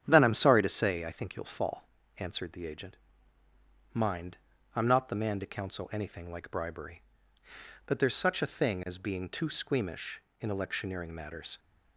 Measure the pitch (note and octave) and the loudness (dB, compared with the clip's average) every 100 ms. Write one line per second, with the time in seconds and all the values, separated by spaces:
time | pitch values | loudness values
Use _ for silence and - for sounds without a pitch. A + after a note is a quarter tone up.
0 | - D#3 B2 - D3 A#2 G2 - G#2 F2 | 8 8 8 8 8 8 6 2 2 0
1 | E2 - F2+ - - - F#2+ - _ _ | -4 -6 -8 -8 -10 -4 -4 -4 _ _
2 | _ - F2+ - F2 F2 E2 D#2 F#2 - | _ -8 -6 -4 -8 -8 -8 -8 -12 -16
3 | _ _ _ _ _ _ _ _ _ A#2 | _ _ _ _ _ _ _ _ _ -2
4 | A2 F2 F2 - _ _ _ B2 A#2 B2+ | 0 -2 -10 -14 _ _ _ -2 4 4
5 | - G#2 A2 G2+ F#2+ - F#2+ - F#2 G#2+ | 2 -2 -2 -2 -6 -8 -8 -8 -6 -6
6 | G2 - F2 F2 - F#2 E2+ D#2+ D#2 E2+ | -6 -8 -10 -10 -6 -4 -4 -8 -14 -16
7 | _ _ _ _ - - - - - C#3 | _ _ _ _ -20 -20 -20 -20 -2 2
8 | B2+ - F#3 - D3 - C3+ F#2 F2+ F2+ | 2 2 0 0 -6 0 0 0 -4 -6
9 | G2+ F#2 F#2 - D#3 - - C3+ F#2 D#2 | -4 -4 -4 -4 -4 -4 -2 -2 -2 -6
10 | - - _ _ G#2+ G2 F#2 - F#2+ F#2 | -10 -12 _ _ -4 -2 -2 -4 -4 -6
11 | E2 E2 D2+ E2 - - _ _ _ | -6 -8 -10 -8 -8 -8 _ _ _